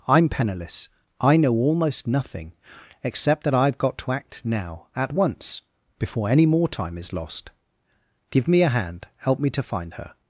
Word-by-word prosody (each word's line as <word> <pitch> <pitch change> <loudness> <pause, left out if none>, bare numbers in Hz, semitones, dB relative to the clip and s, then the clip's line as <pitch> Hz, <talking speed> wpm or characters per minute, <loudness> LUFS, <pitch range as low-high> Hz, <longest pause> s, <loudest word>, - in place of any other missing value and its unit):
I'm 160 +1 +6
penniless, 95 - -3 0.3
I 140 +4 +6
know 150 -6 +5
almost 145 +3 +1
nothing 115 - -3 0.5
except 150 +1 +1
that 145 -3 +1
I've 135 +1 +3
got 135 -1 0
to 130 - -4
act 130 - -7
now, 95 -8 -5
at 135 +2 -2
once, 190 0 0 0.4
before 105 -3 -3
any 155 +7 +6
more 165 +1 +4
time 85 - -6
is 85 +1 -6
lost. 80 -1 -7 0.8
Give 135 +2 +1
me 175 0 +6
a 175 - +5
hand, 95 - -3
help 130 0 0
me 140 -1 +1
to 140 - -1
find 85 -8 -7
her." - - -13
130 Hz, 175 wpm, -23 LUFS, 95-150 Hz, 0.8 s, I'm